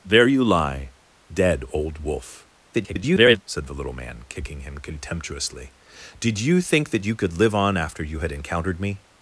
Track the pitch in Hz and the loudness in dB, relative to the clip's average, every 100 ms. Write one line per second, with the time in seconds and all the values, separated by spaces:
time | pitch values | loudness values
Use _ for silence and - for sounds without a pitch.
0 | 92 110 120 139 120 87 73 67 65 _ | 4 6 6 4 4 4 2 -4 -10 _
1 | _ _ _ 82 92 80 65 78 78 76 | _ _ _ 0 2 2 -2 -4 -4 -6
2 | 78 69 - - - _ _ 117 101 - | -6 -6 -8 -20 -20 _ _ -4 -4 -4
3 | 120 185 120 110 - - 67 69 64 64 | 0 6 8 6 0 -10 -8 -8 -8 -8
4 | 60 60 - - 73 71 71 71 - 76 | -12 -14 -14 -12 -10 -12 -12 -14 -12 -12
5 | - 87 - 69 - 64 65 _ - - | -8 -8 -8 -8 -8 -8 -18 _ -20 -20
6 | - - 117 104 127 180 180 156 147 113 | -20 -4 -2 0 2 2 4 0 2 -2
7 | 98 113 95 82 110 101 101 95 78 - | -2 -2 -2 4 4 4 2 2 -2 -6
8 | 76 78 80 71 73 85 90 85 101 101 | -8 -4 -6 -6 -6 -4 -2 -4 -4 -6
9 | _ _ | _ _